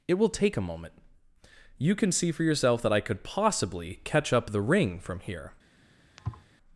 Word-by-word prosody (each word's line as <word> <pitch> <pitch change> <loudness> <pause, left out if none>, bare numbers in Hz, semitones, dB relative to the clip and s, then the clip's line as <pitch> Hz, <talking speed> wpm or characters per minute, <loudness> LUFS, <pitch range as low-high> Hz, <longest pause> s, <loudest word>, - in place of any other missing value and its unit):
It 175 - +3
will 225 +4 +3
take 205 +2 0
a - - 0
moment. 85 -3 -10 0.8
You 170 - +2
can 210 -2 +1
see 170 0 +2
for 165 +1 -3
yourself 135 -7 +3
that 110 -2 +1
I 105 - +3
could 100 - -6
possibly 100 - -2
catch 150 -2 0
up 120 -3 +2
the 105 -1 -2
ring 95 -3 +2
from 90 0 -10
here!" - - -11
120 Hz, 180 wpm, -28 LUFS, -, 0.8 s, It